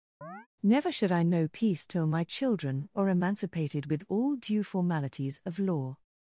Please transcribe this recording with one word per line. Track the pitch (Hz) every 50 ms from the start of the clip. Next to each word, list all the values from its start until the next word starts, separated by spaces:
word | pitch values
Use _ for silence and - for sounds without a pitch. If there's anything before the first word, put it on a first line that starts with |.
| _ _ _ _ - - - - - _ _ _
Never | - 196 233 285 - 359
should | - - 220 180
I | 180 170 170
know | 170 175 170 160
peace | 156 - - 233 220 175 - -
till | - - 175 160
my | 156 151 165 170
children | - - - 269 262 220 170 - 135 135 135 143 - _
are | 208 196 196
emancipated | 185 180 175 180 208 - - 175 - 170 156 143 - 147 139 147
with | 160 151 - _
all | 185 214 247 285 294
due | 247 - - 214 214 196
formalities | - - 190 180 175 170 156 139 131 - - 135 135 143 - _
of | - 165 190
law. | 196 190 175 147 131 131 139 _ _ _ _ _